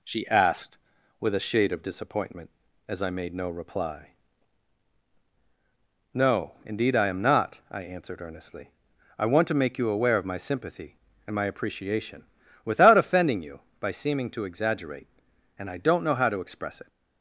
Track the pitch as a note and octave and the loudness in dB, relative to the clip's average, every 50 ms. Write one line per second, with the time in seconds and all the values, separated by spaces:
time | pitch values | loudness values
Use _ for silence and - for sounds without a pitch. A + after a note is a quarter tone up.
0 | _ - - A#2 G2+ - A2+ G#2 F#2+ F2 D#2+ - - - - _ _ _ _ _ | _ -6 -6 -6 -2 4 6 6 6 6 4 0 -10 -16 -18 _ _ _ _ _
1 | _ _ _ _ - A2 G2 F#2+ - - - A2+ G2+ F#2 F2 E2 - F#2+ F2 - | _ _ _ _ -2 0 0 0 -2 2 4 4 4 4 2 -4 -6 -10 -10 -10
2 | - _ - G#2 F#2+ - - E2+ D#2+ - _ _ _ _ _ _ _ - G#2 F2+ | -14 _ -4 -4 -4 -4 -10 -16 -16 -16 _ _ _ _ _ _ _ -8 -6 -4
3 | G2 F#2 F2+ F#2 F2+ E2+ E2+ F#2 F2+ F2+ E2+ F2 E2 - - G2 E2+ D#2+ D2+ D2+ | -2 -4 -2 -4 -6 -6 -6 -6 -6 -6 -6 -8 -10 -8 -4 -4 -4 -4 -6 -10
4 | D#2 - _ _ _ _ _ _ _ _ _ _ _ _ _ _ _ _ _ _ | -16 -20 _ _ _ _ _ _ _ _ _ _ _ _ _ _ _ _ _ _
5 | _ _ _ _ _ _ _ _ _ _ _ _ _ _ _ _ _ _ _ _ | _ _ _ _ _ _ _ _ _ _ _ _ _ _ _ _ _ _ _ _
6 | _ _ _ B2+ C3 C3 A#2+ G2 D#2 - - - - - G#2+ G2+ A#2 C3 B2+ A2+ | _ _ _ 2 2 4 4 2 -2 -6 -14 -20 -12 -10 -4 0 0 2 4 2
7 | G#2 G2 F#2 F#2 G2+ B2+ D3 B2 F#2+ - - - _ _ - G2+ F#2 E2+ F#2 F2 | 2 2 -2 0 2 4 4 4 2 -2 -8 -20 _ _ -12 -12 -10 -10 -12 -12
8 | - - F#2 F2+ F2+ E2 D#2+ D#2+ - - - D2+ C#2+ - _ _ _ _ _ _ | -10 -12 -12 -10 -10 -12 -12 -14 -18 -16 -16 -16 -16 -18 _ _ _ _ _ _
9 | _ _ _ - G#2+ A2+ B2+ D#3 E3+ - D#3+ C#3+ C3+ B2 C3 - B2 A2 G#2 G#2 | _ _ _ -4 -2 4 4 4 4 4 2 2 2 0 0 -2 -2 0 0 2
10 | A#2+ B2 A2+ G2+ F#2 F#2+ F#2 F2+ - - C#3+ B2+ - E2 - - E2 D2 _ _ | 2 2 2 2 0 -2 -6 -6 -4 -6 -6 -6 -6 -12 -12 -12 -16 -16 _ _
11 | _ _ _ _ _ - G#2+ G#2 G2+ G2+ F#2+ - - G#2+ - - G2 F#2+ G#2+ A2 | _ _ _ _ _ -6 -4 -2 -2 -2 -4 -4 -6 -6 -6 -6 -4 -2 -2 -2
12 | - - - - - _ _ _ _ _ - _ _ A2+ A2+ - F3 G#3+ A3+ G3+ | -4 -6 -16 -18 -20 _ _ _ _ _ -20 _ _ -4 4 8 8 10 10 8
13 | - - - F#3 F3 D#3 A#2+ F#2 D#2+ D2 - - _ _ _ _ - G2+ F#2 - | 4 4 2 2 2 2 0 -2 -6 -10 -16 -18 _ _ _ _ -6 -6 -6 -4
14 | - D3 D3 C#3 B2+ A2+ - A#2 G#2 F#2+ F2 - G#2+ A2 A2 E2+ F2 D2+ C#2+ C#2 | -4 -4 -2 -2 -4 -6 -6 -6 -8 -8 -6 -2 -2 0 0 -2 -6 -12 -12 -12
15 | - _ _ _ _ _ _ _ _ _ _ - G2 G2 F2+ F2 F#2 D#3 E3+ E3+ | -14 _ _ _ _ _ _ _ _ _ _ -12 -10 -10 -10 0 2 2 2 4
16 | E3+ D#3+ C#3 B2 B2+ A#2 G#2 F#2+ F2+ - - _ D#2+ C#2+ - - - _ _ _ | 2 0 2 2 2 2 2 -2 -6 -8 -10 _ -10 -10 -10 -12 -18 _ _ _
17 | _ _ _ _ | _ _ _ _